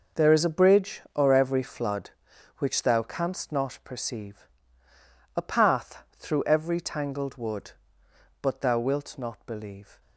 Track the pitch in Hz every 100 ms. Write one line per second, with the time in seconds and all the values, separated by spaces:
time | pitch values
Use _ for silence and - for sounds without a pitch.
0 | _ - 156 156 165 156 185 202 190 -
1 | - - 139 135 131 131 127 - 113 101
2 | - _ _ - - _ 139 - 131 117
3 | 113 - 170 185 - 143 135 - - 127
4 | - 117 101 101 _ _ _ _ _ -
5 | _ _ _ - - 233 208 127 - -
6 | _ _ - 147 - 156 160 175 - 151
7 | 143 139 139 127 113 107 - - _ _
8 | _ _ _ _ 139 - 131 120 120 143
9 | - - 120 113 - 110 104 98 101 -
10 | _